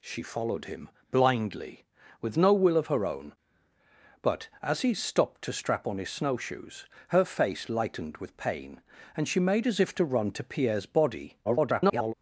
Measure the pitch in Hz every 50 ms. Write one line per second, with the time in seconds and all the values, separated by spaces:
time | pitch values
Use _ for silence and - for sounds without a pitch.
0 | _ - - 117 - - - 117 113 117 104 82 - - 80 - 73 - _ _
1 | _ _ - 127 131 131 127 113 110 101 - - - - - - _ _ _ _
2 | - - - _ - 113 104 156 180 196 208 196 190 175 165 165 147 - 151 120
3 | 98 87 73 67 71 73 - _ _ _ _ _ _ _ _ _ _ _ _ _
4 | _ - _ _ - 123 85 - - - _ - - 131 160 - - 254 214 -
5 | - - - - - - _ _ - - - - - - 117 - - 117 101 95
6 | 92 - - - 156 143 127 113 - - - - - 101 - - - _ _ -
7 | - _ - 185 185 - - - 139 101 92 - - - 113 117 113 - - -
8 | 82 78 - - 98 - _ - - 123 90 73 67 69 69 - _ _ - -
9 | - - _ - 151 - - 190 180 185 196 226 220 254 196 - 185 - - -
10 | 175 143 127 117 104 101 95 - - _ - 147 135 117 107 101 95 - - 160
11 | 156 135 98 71 71 - - _ _ - 120 151 151 113 123 104 - - - 120
12 | 110 113 113 _